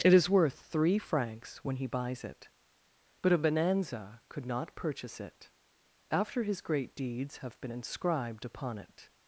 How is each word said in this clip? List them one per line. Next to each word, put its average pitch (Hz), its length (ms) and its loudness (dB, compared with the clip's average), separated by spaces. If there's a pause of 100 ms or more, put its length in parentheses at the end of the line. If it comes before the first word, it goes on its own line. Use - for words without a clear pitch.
It 185 120 10
is 180 160 6
worth 180 280 4
three 165 380 2
francs 117 640 -4
when 135 120 -2
he 131 100 -4
buys 123 380 -4
it, - 260 -12 (720)
but 185 100 4
a 175 60 6
bonanza 156 920 0
could 127 180 -8
not 123 260 -4
purchase - 460 -6
it - 320 -14 (580)
after 208 320 0
his 202 180 -2
great 143 360 -2
deeds 131 420 -4
have - 240 -10
been 120 100 -6
inscribed 120 760 -4
upon 120 340 -6
it. - 300 -16 (180)